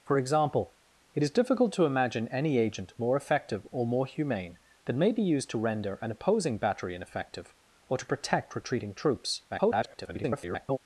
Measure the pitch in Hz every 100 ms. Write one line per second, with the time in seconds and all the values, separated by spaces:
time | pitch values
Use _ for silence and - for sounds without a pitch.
0 | - 139 131 156 147 123 98 _ _ _
1 | _ - 147 - 240 254 240 190 156 131
2 | 127 117 113 131 156 127 113 104 92 -
3 | 117 139 - 147 - 107 - 131 117 123
4 | 131 - 147 104 87 - _ _ - 123
5 | 196 233 190 143 - 117 113 110 101 98
6 | 113 110 - 220 160 107 107 95 98 90
7 | 87 101 - - 85 _ _ _ _ 127
8 | - 135 - 170 - 117 - 123 104 95
9 | 156 117 - - _ - 202 - - -
10 | - 156 143 160 175 - - 135